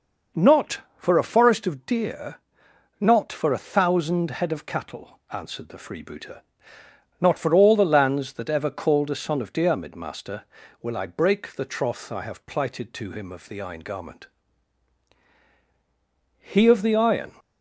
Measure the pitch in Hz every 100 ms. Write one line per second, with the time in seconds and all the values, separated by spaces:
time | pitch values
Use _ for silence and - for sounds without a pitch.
0 | _ _ _ 160 202 302 - - _ _
1 | - 170 - 226 240 220 185 135 - 233
2 | 202 78 117 - _ _ _ _ _ _
3 | 208 233 - - 156 120 - 208 180 180
4 | 151 175 170 127 170 156 - 151 - -
5 | - _ _ 98 82 - 80 - - 87
6 | 76 76 - - _ _ - - - _
7 | _ _ 180 165 160 170 202 214 185 147
8 | 135 139 131 - 117 151 147 - - 147
9 | 143 147 - 147 107 - 175 123 78 85
10 | 80 - - 104 _ - - _ 120 113
11 | 95 - 175 202 - - 135 - 127 113
12 | - 104 101 95 - - 135 - 117 -
13 | 101 87 95 90 - 101 95 82 82 98
14 | 80 - - _ _ _ _ _ _ _
15 | _ _ _ _ _ _ _ _ _ _
16 | _ _ _ _ - 196 226 233 220 214
17 | 226 139 69 - _ _